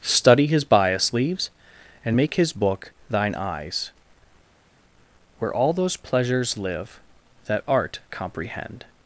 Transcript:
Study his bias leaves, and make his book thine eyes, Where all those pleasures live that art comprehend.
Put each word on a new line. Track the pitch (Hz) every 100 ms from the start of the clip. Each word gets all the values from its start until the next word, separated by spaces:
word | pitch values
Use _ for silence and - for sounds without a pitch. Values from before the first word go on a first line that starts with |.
Study | - - 127 123
his | 147 156
bias | 139 104 95 95 -
leaves, | 120 139 185 - _ - - - -
and | 117
make | 113 151
his | - 165
book | 104 101 95 - _ -
thine | 107 104
eyes, | - 98 78 73 - - _ _ _ _ _ _ _ _ _ _ _ _ _ _ _
Where | 110
all | 107 135
those | 175 185 -
pleasures | - 127 123 127 120 -
live | 95 85 98 - - - _ _ -
that | 107 -
art | 135 80 - -
comprehend. | - 92 - 117 - - 120 - _